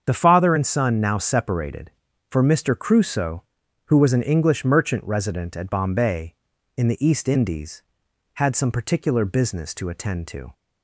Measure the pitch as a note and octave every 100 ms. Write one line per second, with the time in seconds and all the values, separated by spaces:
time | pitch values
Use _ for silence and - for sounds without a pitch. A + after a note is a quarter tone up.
0 | - B2 E3+ F3+ F3 D#3+ C3+ D3+ C3 A2+
1 | G#2 G#2 - B2 - F2 D2 - D#2 _
2 | _ _ _ C3 C3 D#3 - A#2+ - A3+
3 | G3 - E2 E2+ _ _ _ _ _ D3+
4 | C#3 B2 A#2+ D#3+ D#3+ D3 C3 D3 - A#2
5 | - G#2 G2 F2 E2+ E2+ F#2 G2 F#2+ F#2
6 | A#2+ E2+ E2+ _ _ _ _ - A#2 A#2+
7 | D3+ D3 - C3+ G2+ D#2+ D2+ - _ _
8 | _ _ _ - C#3+ - B2+ A#2+ - F3
9 | D#3 A#2+ G2 C3 B2 F2 D2+ - F2+ F2
10 | G#2+ F2 D#2+ C#2+ B1 - _ _